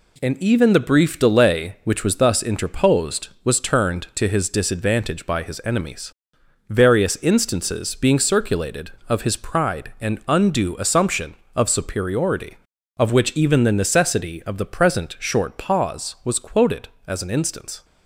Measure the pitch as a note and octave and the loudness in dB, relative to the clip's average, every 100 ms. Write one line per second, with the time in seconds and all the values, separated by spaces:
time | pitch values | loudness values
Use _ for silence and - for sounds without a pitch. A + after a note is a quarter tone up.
0 | _ _ C3 C3+ F#3+ A#3 A#3 F3+ B2 D3 | _ _ -4 -2 2 4 6 4 4 4
1 | D#3+ - B2 A2 A2+ E2 E2+ - - G#2+ | 4 4 4 6 4 4 -6 -6 -4 0
2 | G2+ - B2+ G#2+ A2+ G#2 F2+ - G3 A2+ | -2 2 2 2 -4 -4 -4 0 2 2
3 | D#2+ - - _ B2+ B2 - C3 F#2+ F2 | 0 -10 -12 _ -2 -2 0 0 0 -2
4 | - - G2+ G2+ F2+ G#2 F#2+ F2+ G2+ A#2 | -8 -4 0 0 0 -2 -2 -2 -2 -2
5 | G#2+ E2 - E2+ D#2+ D#2+ A2 A#2 D#2 - | -2 -8 -6 -6 -6 -8 -4 -4 -6 -12
6 | - _ _ _ _ _ _ A2 B2 A#2 | -16 _ _ _ _ _ _ 4 6 6
7 | F#2+ - D3 A3+ - F2+ - E2+ - - | 2 0 0 0 0 -4 -4 -8 -8 -2
8 | C3 C#3 - G3+ A3+ F2+ D#2 D#2 D#2 - | 2 2 2 0 0 -4 -4 -10 -14 -18
9 | - A2+ A#2 - - E3 C#3 E2 - - | -4 -2 -2 -6 -4 -4 -4 -6 -12 -8
10 | A2 G#2+ - D#3+ G3+ C#3 F#2 - - E3 | -6 -6 -2 2 2 0 -2 -2 0 0
11 | F#3 - D2+ - _ - A2+ - - A2 | 0 -4 -8 -14 _ -2 0 -2 -4 -6
12 | F#2 G#2 F3+ G#2+ - - _ _ _ - | -4 -2 -2 -4 -8 -18 _ _ _ -2
13 | A2+ B2 A#2+ D3+ D3+ C#3+ A#2 G2+ F#2+ E3+ | 2 2 2 0 2 4 4 2 2 2
14 | E3+ - E2+ E2 - G2 G2+ - F3 E3+ | 2 -2 -4 -10 -10 -6 -8 0 0 2
15 | E2 - - A2+ E2 - - F#3+ F#2+ - | -8 -10 -4 -2 -2 -8 -4 -2 -2 -6
16 | - - B2 - - G#3+ A3+ - - _ | -14 -10 -6 -6 -2 2 2 0 -10 _
17 | - F#2 - B2 D#3+ - - - _ _ | -8 -8 -4 -4 -4 -8 -16 -18 _ _